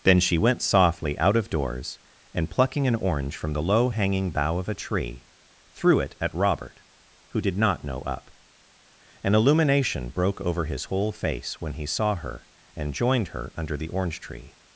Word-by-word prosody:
Then 95 -1 +8
she 90 -1 +3
went 120 +8 +3
softly 85 -6 +3
out 100 +7 +4
of 115 - -1
doors, 65 -5 -4 0.3
and 80 - -2
plucking 135 +2 +2
an 120 - +3
orange 75 -10 -2
from 75 0 -4
the 75 - -1
low 110 +9 +3
hanging 95 -5 0
bough 80 +3 0
of 95 - -6
a 105 - -1
tree, - - -5 0.5
threw - - +4
it - - -4
at - - -2
Robert, - - -1 0.5
who - - -2
did 95 -1 -1
not 100 -7 +2
know 65 -2 -6
up. - - -7 0.9
An 100 +2 +2
illumination 140 - +4
broke 95 +4 -1
over 85 -3 -1
his 80 - -4
whole 100 +3 -1
face - - -4
when 75 -3 -6
he 75 -2 -7
saw 105 +7 +1
her 85 - -10 0.3
and 75 -1 -5
joined 120 - +1
her - - -8
under 80 -2 -4
the 80 +2 -6
orange 90 -2 -3
tree. - - -14
90 Hz, 185 wpm, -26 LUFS, 75-105 Hz, 0.9 s, Then